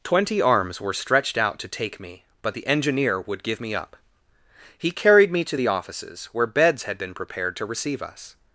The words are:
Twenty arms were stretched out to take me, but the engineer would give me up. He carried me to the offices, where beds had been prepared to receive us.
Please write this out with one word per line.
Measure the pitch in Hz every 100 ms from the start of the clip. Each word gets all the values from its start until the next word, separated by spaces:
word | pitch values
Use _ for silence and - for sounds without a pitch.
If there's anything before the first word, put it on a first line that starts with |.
Twenty | - 180 202 208
arms | 127 113 92 -
were | 101
stretched | 95 - 135 143 117
out | 107 -
to | 101
take | - 110 -
me, | 90 90 _ _
but | 110
the | 107 -
engineer | 151 143 135 131 95
would | 92 98
give | 113 110
me | 113
up. | 101 80 - _ _ _ _ _ - - _
He | 170
carried | - 214 208 202
me | 175
to | 160 139
the | 120
offices, | 95 - - - - -
where | 113 117
beds | 139 165 139
had | - 95
been | 92
prepared | 90 92 - 92 90
to | 107
receive | 113 147 131
us. | 82 - - _ _